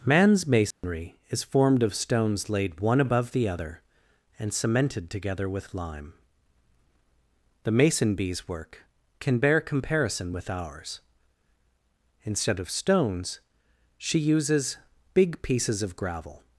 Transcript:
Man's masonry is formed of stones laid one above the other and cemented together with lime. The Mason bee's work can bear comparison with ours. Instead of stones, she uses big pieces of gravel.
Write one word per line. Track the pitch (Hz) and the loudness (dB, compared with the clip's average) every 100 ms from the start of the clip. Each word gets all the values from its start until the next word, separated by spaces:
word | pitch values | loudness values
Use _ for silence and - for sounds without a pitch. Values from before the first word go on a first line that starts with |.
Man's | 131 156 202 202 165 | 4 6 6 6 4
masonry | 117 104 - 90 82 85 _ _ | 4 4 -2 -8 -6 -10 _ _
is | 120 | -10
formed | - 139 135 131 | 0 4 6 4
of | 113 | 2
stones | - - 120 110 101 - | -2 -2 0 2 -2 -2
laid | 104 98 80 | -2 -2 -2
one | 107 127 | 0 2
above | 127 123 120 | 2 0 0
the | 131 107 | -2 -2
other | 85 80 85 _ _ _ _ _ - | -4 -8 -12 _ _ _ _ _ -10
and | 107 | -6
cemented | - 117 117 139 107 85 | -2 0 0 0 -4 -8
together | 104 98 92 95 | -8 -6 -4 -4
with | 98 - | -4 -6
lime. | 95 85 76 73 - _ _ _ _ _ _ _ _ _ _ _ _ _ _ | -8 -8 -10 -14 -20 _ _ _ _ _ _ _ _ _ _ _ _ _ _
The | - | 0
Mason | 113 156 - 113 | 4 4 4 0
bee's | 101 95 90 - | 0 -4 -6 -8
work | 85 80 - _ _ _ _ | -10 -12 -20 _ _ _ _
can | - 120 | -2 2
bear | 143 156 | 4 2
comparison | - 143 - 156 113 - 90 | 2 -4 0 -2 0 -4 -6
with | 90 - | -8 -6
ours. | 90 82 71 - - _ _ _ _ _ _ _ _ _ _ _ _ | -8 -8 -12 -16 -16 _ _ _ _ _ _ _ _ _ _ _ _
Instead | 107 104 - 98 | -6 -4 -2 -2
of | 92 | -4
stones, | - - 190 120 90 90 - _ _ _ _ _ _ | -4 2 2 2 -2 -8 -12 _ _ _ _ _ _
she | - 165 | -2 0
uses | 151 156 143 151 131 - _ _ _ | 2 2 2 0 0 -10 _ _ _
big | - 185 156 | 2 2 0
pieces | - 123 - 101 | -2 0 0 -2
of | 101 - | -4 -4
gravel. | 95 82 78 - _ | -6 -6 -10 -18 _